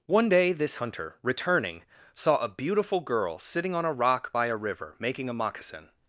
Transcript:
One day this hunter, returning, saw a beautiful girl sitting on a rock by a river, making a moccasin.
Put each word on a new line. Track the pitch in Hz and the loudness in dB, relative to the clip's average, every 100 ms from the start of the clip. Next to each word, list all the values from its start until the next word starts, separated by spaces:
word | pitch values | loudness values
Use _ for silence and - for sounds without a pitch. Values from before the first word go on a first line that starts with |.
| - | 4
One | 202 233 | 4 6
day | 180 180 | 6 4
this | 165 151 | 2 -2
hunter, | - 120 - 80 - | -2 -6 -6 -10 -4
returning, | 120 127 - 175 98 82 _ - - | -2 -2 2 0 0 -8 _ -20 -20
saw | - 160 147 | -2 2 2
a | 117 | 0
beautiful | 95 143 208 196 190 | -4 0 0 0 -2
girl | 143 117 90 80 | 0 0 0 -4
sitting | - 170 185 | -6 -4 -2
on | 170 | -2
a | 165 | -2
rock | 131 123 127 - | 2 2 2 0
by | 117 | 0
a | 120 | 0
river, | 113 107 92 78 - | 0 -2 -4 -10 -4
making | 117 135 127 | -4 -2 -6
a | |
moccasin. | 117 110 - - 80 78 _ | -2 -4 -4 -14 -14 -18 _